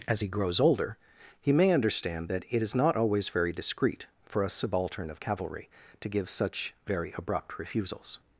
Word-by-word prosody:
As 110 -2 +4
he 105 - +1
grows 95 -3 0
older - - +4 0.4
he 140 - +3
may 180 +6 +7
understand 90 - +1
that 95 +1 -3
it 115 -1 +1
is 110 - -1
not 150 +4 +4
always 105 -3 +2
very 85 0 +1
discreet - - -1 0.2
for 105 - -1
a 100 - -1
subaltern 90 -2 -1
of 75 - -15
cavalry - - -5 0.3
to 105 - -6
give 100 -2 -2
such - - -1
very - - -3
abrupt - - -5
refusals.' 105 -5 -4
105 Hz, 180 wpm, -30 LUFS, 90-115 Hz, 0.4 s, may